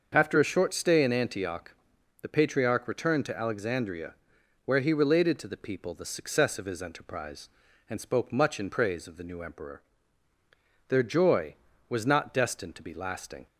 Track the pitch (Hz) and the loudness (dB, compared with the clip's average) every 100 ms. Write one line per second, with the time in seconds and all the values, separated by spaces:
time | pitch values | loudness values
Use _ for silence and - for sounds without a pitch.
0 | _ 147 151 160 139 180 190 - - 160 | _ 2 4 4 4 2 0 0 4 4
1 | 131 123 117 101 90 85 - _ _ _ | 4 2 -2 -2 -4 -6 -12 _ _ _
2 | _ _ - 147 151 139 123 123 - 104 | _ _ -2 2 2 2 2 2 -2 -4
3 | 165 156 120 95 113 104 107 127 107 85 | 0 0 -2 -4 -4 -4 -4 -2 -2 -6
4 | 78 - _ _ _ _ - 135 139 151 | -10 -14 _ _ _ _ 0 2 2 2
5 | 143 165 170 151 101 101 - 92 90 85 | 4 4 4 0 -6 -10 -8 -8 -8 -8
6 | 87 - - - 135 - 98 87 90 - | -10 -10 -2 2 2 0 -8 -8 -8 -12
7 | 85 87 76 71 - _ _ _ _ 107 | -12 -10 -10 -14 -18 _ _ _ _ -10
8 | - 127 - 120 151 - 95 - 110 85 | -2 -2 0 0 0 0 -6 0 -2 -2
9 | - 82 87 87 82 80 71 71 _ _ | -10 -14 -12 -10 -12 -12 -14 -14 _ _
10 | _ _ _ _ _ _ _ _ _ 131 | _ _ _ _ _ _ _ _ _ 0
11 | 117 151 185 110 76 - _ _ _ 120 | 2 4 6 4 0 -12 _ _ _ -2
12 | 113 143 120 131 120 - 90 80 82 80 | 2 2 2 0 0 -2 -10 -12 -14 -8
13 | 92 92 - 69 64 | -8 -8 -10 -16 -16